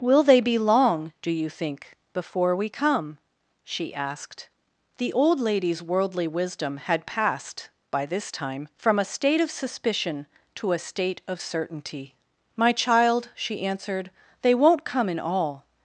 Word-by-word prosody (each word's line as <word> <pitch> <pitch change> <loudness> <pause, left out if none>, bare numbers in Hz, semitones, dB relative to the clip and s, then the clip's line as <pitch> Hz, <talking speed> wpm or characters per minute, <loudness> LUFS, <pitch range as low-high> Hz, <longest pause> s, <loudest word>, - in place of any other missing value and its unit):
"Will 265 +5 +6
they 270 -4 +9
be 240 0 +2
long, 215 - +4
do - - -4
you 160 -1 -1
think, 150 -2 -8 0.2
before 180 0 0
we 205 +4 -2
come?" 220 - 0 0.4
she - - -5
asked. 140 +1 -8 0.5
The 245 - -2
old 300 +5 +4
lady's 190 -8 0
worldly 180 0 -1
wisdom 165 -4 -4
had 165 +3 -1
passed, 220 -1 -3 0.2
by 140 0 -1
this 190 +6 -5
time 135 0 -6
from 220 -2 +2
a 200 - +2
state 280 - +1
of 330 -2 +1
suspicion 210 - -3 0.3
to 200 - -2
a 175 - +1
state 185 +2 -4
of 185 -2 -5
certainty. 150 -5 -7 0.4
"My 235 +1 +5
child," 235 0 +3
she 215 -4 -5
answered, 195 -1 -4 0.3
"they 245 -1 +6
won't 305 +5 +6
come 245 -5 0
in 170 -2 -3
all." 160 -6 -3
190 Hz, 155 wpm, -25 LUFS, 160-235 Hz, 0.5 s, they